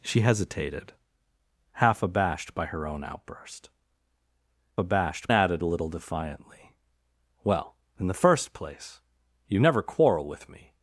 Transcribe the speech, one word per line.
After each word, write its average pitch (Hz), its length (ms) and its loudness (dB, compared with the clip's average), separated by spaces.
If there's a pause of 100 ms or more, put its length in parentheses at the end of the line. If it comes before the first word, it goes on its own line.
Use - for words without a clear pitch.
She - 200 0
hesitated, 98 720 -2 (800)
half 113 280 2
abashed 92 520 -2
by 85 140 -4
her 78 200 -6
own 73 160 -8
outburst, - 680 -14 (1080)
abashed 90 520 -2
added 90 320 2
a 87 40 -2
little 82 240 -2
defiantly: - 880 -10 (680)
"Well, 95 320 -2 (240)
in 95 80 -2
the 92 60 -2
first - 400 2
place, - 460 -14 (480)
you 98 120 2
never 131 220 4
quarrel 92 440 2
with - 240 -12
me." - 220 -20 (100)